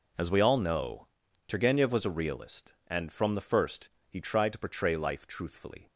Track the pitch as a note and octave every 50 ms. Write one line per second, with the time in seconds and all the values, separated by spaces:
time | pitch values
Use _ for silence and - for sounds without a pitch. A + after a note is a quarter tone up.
0 | _ _ _ - E2+ E2+ F#2+ G2 G#2 A#2 C3+ C3 G2 E2 E2 D2+ C2 A#1+ A1 A1
1 | - _ _ _ _ _ _ - _ - - F#2+ A#2 B2 C3+ C#3+ C#3 B2 B2 A2
2 | - G2+ E2 D#2 D#2+ D2+ C2+ B1 - - - - - - _ _ _ _ F2 F2
3 | E2+ D2+ - - A2 G#2+ G#2 G2+ - - - G#2+ E2+ D2 - - - - _ _
4 | _ _ - F#2+ - - - G#2+ G#2+ G#2+ G#2 - - G2+ - - G2+ F2 E2 D#2+
5 | D2+ C#2+ D2 - - - - - F#2 D#2 - - - - - - - _ _